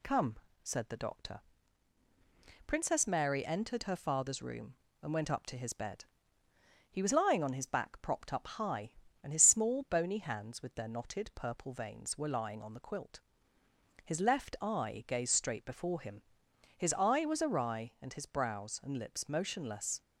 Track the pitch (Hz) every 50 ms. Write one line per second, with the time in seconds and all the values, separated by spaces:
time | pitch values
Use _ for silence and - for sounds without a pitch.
0 | - - 277 262 165 120 110 - - _ _ _ _ - - 123 110 _ 117 110
1 | - - - - - - 101 104 _ - _ _ _ _ _ _ _ _ _ _
2 | _ _ _ _ _ _ _ - - - - - - - 285 320 330 - 339 302
3 | - 214 180 160 147 143 139 139 - - 160 190 226 - 247 233 - - 185 -
4 | - 160 139 135 131 135 135 - 123 123 120 117 113 - 131 _ _ _ _ _
5 | - 151 156 160 156 151 147 - - - - 123 127 117 - - 113 104 92 -
6 | - _ _ _ _ _ _ _ _ _ _ _ _ _ - _ _ _ - 190
7 | 190 202 254 311 381 403 302 185 151 135 127 135 127 - - 127 113 - - -
8 | - - 143 - - - 143 127 - - - - 220 196 143 107 104 107 _ -
9 | - - _ _ - 139 151 160 - - - 220 220 226 254 277 277 _ 180 170
10 | 170 180 202 220 180 170 113 104 104 113 117 - - 127 _ - 113 110 113 117
11 | 117 - - - - - _ - - 120 117 - - 135 127 131 113 104 110 113
12 | - - - - 151 151 135 117 110 107 104 110 107 107 110 120 - - 208 190
13 | - - - - _ _ _ _ _ _ _ _ _ _ _ _ _ _ _ -
14 | _ - 165 156 190 226 269 277 - - - - - 208 226 170 120 107 - 107
15 | - - 131 123 123 120 - - - 139 117 - _ - 127 - - 175 175 165
16 | - 104 101 104 _ _ _ _ _ _ _ _ - - - _ - - - -
17 | 190 214 254 302 330 302 311 311 330 302 214 143 120 117 113 110 113 120 _ _
18 | - 131 - 147 135 - - 143 127 117 107 101 101 107 - - - 139 139 127
19 | 107 - _ - - - 147 160 196 - - 202 151 113 208 208 - - - -
20 | _ _ _ _